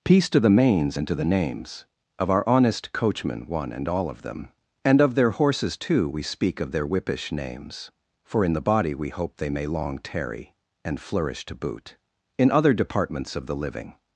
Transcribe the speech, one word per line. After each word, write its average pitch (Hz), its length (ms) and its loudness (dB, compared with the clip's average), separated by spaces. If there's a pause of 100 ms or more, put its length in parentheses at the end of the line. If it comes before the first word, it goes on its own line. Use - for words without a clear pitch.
"Peace 185 260 6
to 156 100 4
the 110 100 6
manes 98 480 4
and 76 140 -2
to - 60 0
the 73 100 -2
names" 80 600 -2 (320)
of 92 140 -2
our 98 160 2
honest 120 460 2
coachmen, 71 540 -4
one 76 260 -6
and 67 160 -6
all 90 200 -2
of 64 120 -12
them, 58 280 -12 (360)
and 135 160 6
of 135 140 4
their 120 160 4
horses 135 460 0
too 104 320 0
we 73 140 -4
speak - 380 -2
of 71 120 -4
their 76 140 -2
whippish 78 460 -4
names, 67 600 -10 (320)
for 107 220 0
in 85 80 2
the 78 80 0
body 101 320 2
we 71 160 -6
hope 85 280 -6
they 76 120 -4
may 71 160 -4
long 73 340 -4
tarry, 60 540 -8 (320)
and 76 140 -4
flourish 78 460 -4
to - 100 -12
boot, - 420 -10 (400)
in 127 140 4
other 151 240 6
departments 85 600 -2
of 65 120 -6
the 71 80 -4
living. 69 400 -8 (220)